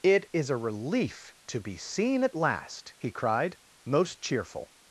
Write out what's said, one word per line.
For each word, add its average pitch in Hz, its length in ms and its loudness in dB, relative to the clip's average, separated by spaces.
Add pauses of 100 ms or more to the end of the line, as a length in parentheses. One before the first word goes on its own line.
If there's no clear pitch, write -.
"It 196 300 6
is 151 160 0
a 135 80 2
relief 117 760 -2 (100)
to 117 160 -6
be 98 160 -8
seen 247 460 0
at 254 100 0
last," 147 640 -2
he 123 140 -4
cried, 127 480 0 (260)
most 165 340 2
cheerful. - 520 -4 (200)